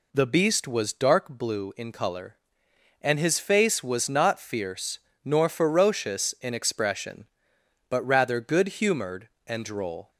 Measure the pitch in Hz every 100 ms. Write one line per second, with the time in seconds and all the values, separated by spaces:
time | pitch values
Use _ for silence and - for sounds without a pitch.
0 | _ 135 127 139 208 208 - 117 107 -
1 | 127 180 - 123 120 104 98 - 117 -
2 | 104 90 95 _ _ _ _ _ _ _
3 | 143 147 165 - - 202 220 - 127 120
4 | - 139 180 190 - 117 95 92 - -
5 | _ _ 131 151 165 - 160 165 208 -
6 | - 98 - - 127 117 - - 104 98
7 | 98 95 107 _ _ _ _ _ _ 127
8 | 127 135 123 120 113 160 196 - 214 156
9 | 92 92 107 _ - 117 110 104 92 82
10 | 101